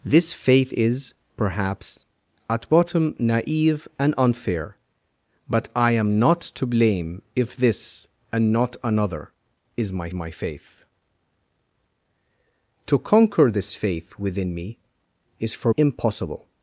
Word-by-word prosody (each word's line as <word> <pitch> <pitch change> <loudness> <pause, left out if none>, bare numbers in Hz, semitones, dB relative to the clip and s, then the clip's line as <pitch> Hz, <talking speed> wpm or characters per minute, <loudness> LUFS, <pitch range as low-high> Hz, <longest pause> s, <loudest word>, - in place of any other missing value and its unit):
This 165 +2 +5
faith 130 0 +3
is, 120 +3 0 0.2
perhaps, 100 -2 -3 0.4
at 115 0 -2
bottom 165 -1 +3
naive 155 +7 +1
and 145 +2 +2
unfair, 120 - 0 0.7
but 115 0 -1
I 120 -1 +4
am 105 -2 +2
not 170 +10 +4
to 135 - -4
blame 105 -7 +1
if 120 -1 -1
this 120 -5 0 0.3
and 115 -1 +2
not 120 +2 0
another 105 -9 -2 0.5
is 105 -5 -2
my 85 -2 -5
my 85 -2 -6
faith. 80 - -10 2.0
To 140 -2 +3
conquer 210 - +5
this 100 -1 0
faith 90 -5 -4
within 95 -2 -3
me 85 +7 -9 0.6
is 115 0 0
for 115 -3 +1
impossible. 135 -7 0
115 Hz, 120 wpm, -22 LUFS, 100-135 Hz, 2.0 s, This